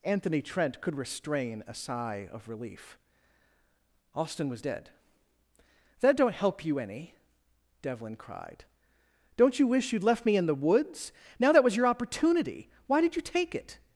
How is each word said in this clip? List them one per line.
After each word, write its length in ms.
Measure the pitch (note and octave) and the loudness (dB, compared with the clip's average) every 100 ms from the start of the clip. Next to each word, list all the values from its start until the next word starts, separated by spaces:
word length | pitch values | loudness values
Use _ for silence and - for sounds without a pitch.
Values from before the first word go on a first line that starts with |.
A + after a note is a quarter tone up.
Anthony 380 | D#3+ G3+ F#3 D#3 | 0 -2 0 -2
Trent 400 | - F#3 D3+ - | -2 -2 -2 -2
could 140 | - | -6
restrain 680 | C#3+ B2+ - D3+ D3 A#2+ A2 - | -6 -8 -8 -4 -4 -4 -8 -12
a 60 | |
sigh 540 | A2+ - A#2+ A#2 G2+ F#2+ | -12 -8 -6 -4 -6 -8
of 180 | A2 A2 | -14 -12
relief. 480 | A2 A#2 - - - _ _ _ _ _ _ _ _ _ _ _ | -10 -10 -12 -20 -20 _ _ _ _ _ _ _ _ _ _ _
Austin 340 | C#3+ D#3 - C#3+ | -6 -6 -4 -6
was 120 | A#2 | -4
dead. 320 | C#3 - - _ _ _ _ _ _ _ _ _ _ _ | -6 -8 -12 _ _ _ _ _ _ _ _ _ _ _
"That 160 | B3+ C#4+ | 2 4
don't 180 | B3+ | 2
help 300 | E3+ G3 - | 2 -2 -2
you 140 | D#3+ C#3 | -4 -4
any," 360 | G#2 G#2+ E3 _ _ _ _ _ _ _ | -4 -10 -14 _ _ _ _ _ _ _
Devlin 360 | - B2 A2+ A2 | -10 -8 -10 -12
cried. 480 | - - G1+ - - _ _ _ _ _ _ - | -14 -14 -14 -20 -20 _ _ _ _ _ _ 4
"Don't 220 | C4 C4 | 4 6
you 80 | C4 | 4
wish 260 | C4 B3+ | 4 0
you'd 100 | A3+ | 0
left 220 | G3+ A#3 | 2 2
me 120 | A3 G3+ | 2 2
in 100 | E3+ | 2
the 80 | |
woods 580 | C#3 D3+ A3 F#4 D#4+ - - - - | 0 4 2 2 -10 -16 -16 -20 0
now? 140 | B3+ | 6
That 120 | D#4+ | 8
was 120 | B3 | 6
your 120 | G#3 B3 | 4 2
opportunity. 840 | A#3+ A#3+ - D#4+ E4+ C#3 C#2+ - _ - | 0 -6 0 2 2 0 -8 -16 _ 0
Why 140 | C#4+ | 2
did 140 | E4 | 2
you 60 | E4 | -2
take 340 | - F4 E4+ | -4 -4 -2
it?" 240 | - - - _ | -6 -10 -20 _